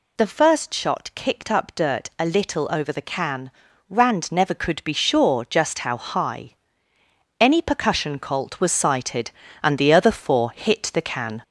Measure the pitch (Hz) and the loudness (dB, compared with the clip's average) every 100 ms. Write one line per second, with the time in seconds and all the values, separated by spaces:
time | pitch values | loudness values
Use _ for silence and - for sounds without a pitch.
0 | _ - 214 - 311 311 - - 156 - | _ -2 -2 4 4 4 -2 -4 -4 -4
1 | - - - - - 214 - - 151 120 | -8 -6 -4 -4 -2 -2 -2 -4 -2 -2
2 | - - 165 185 196 165 147 156 147 151 | -6 -6 0 0 -2 -4 -2 -2 -4 -6
3 | - - 160 135 131 _ _ _ _ 190 | -8 -6 -4 -6 -10 _ _ _ _ 2
4 | 247 196 - 127 190 175 - 156 - 147 | 2 2 -2 0 0 0 -4 -4 -4 -2
5 | - 302 233 127 120 165 151 - 123 120 | 0 2 2 0 0 -2 0 -4 -6 -6
6 | - 190 147 117 117 _ _ _ _ _ | -4 -4 -4 -6 -14 _ _ _ _ _
7 | _ _ _ _ 247 330 - 285 - 180 | _ _ _ _ 4 4 0 -2 0 -2
8 | 151 143 - 135 127 - 180 - 160 131 | -4 -8 -6 -6 -6 -2 0 2 0 0
9 | - 120 117 _ - - 151 139 143 165 | -2 -6 -6 _ -20 -2 0 4 6 8
10 | 226 - - 131 117 - - 208 - 165 | 6 0 0 2 2 -4 -2 -2 -2 -6
11 | - 135 113 110 - | -6 -8 -6 -8 -12